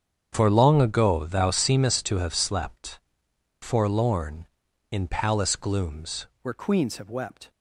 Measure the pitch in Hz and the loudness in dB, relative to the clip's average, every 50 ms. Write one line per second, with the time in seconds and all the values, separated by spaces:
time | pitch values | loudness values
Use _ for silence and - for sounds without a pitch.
0 | _ _ _ _ _ _ - - 110 104 101 113 123 143 156 147 131 113 107 113 | _ _ _ _ _ _ 0 2 2 4 6 6 6 6 6 6 4 4 2 2
1 | 113 101 87 78 78 80 92 95 92 92 90 - - - 135 135 131 123 - - | 4 4 2 0 -2 -2 0 0 0 2 0 0 0 2 2 2 2 2 0 -2
2 | - - 104 95 87 80 - - - - 104 90 73 - - _ - - - - | -2 -2 -2 -2 -2 -4 -4 -4 -4 -2 -2 -4 -4 -6 -12 _ -18 -18 -18 -18
3 | _ _ _ _ _ _ _ _ _ _ _ _ - - - 113 107 104 101 110 | _ _ _ _ _ _ _ _ _ _ _ _ -6 -2 0 2 2 2 2 2
4 | 117 120 107 87 78 78 76 80 82 _ _ _ _ _ _ _ _ _ - 104 | 2 2 0 -2 -4 -6 -10 -12 -16 _ _ _ _ _ _ _ _ _ -4 -4
5 | 95 85 - - - 107 110 104 95 - - - - 104 98 98 92 80 76 78 | -4 -4 -4 -2 0 0 0 0 0 -2 -4 -4 -4 -4 -2 -2 -2 -4 -6 -10
6 | 80 - - - - _ _ _ _ 123 120 - - - 202 190 147 110 - - | -12 -12 -12 -12 -12 _ _ _ _ -10 -10 -6 -2 0 0 2 0 -2 -4 -10
7 | 104 95 113 127 123 101 - _ - - _ _ | -14 -10 -8 -8 -8 -10 -12 _ -20 -20 _ _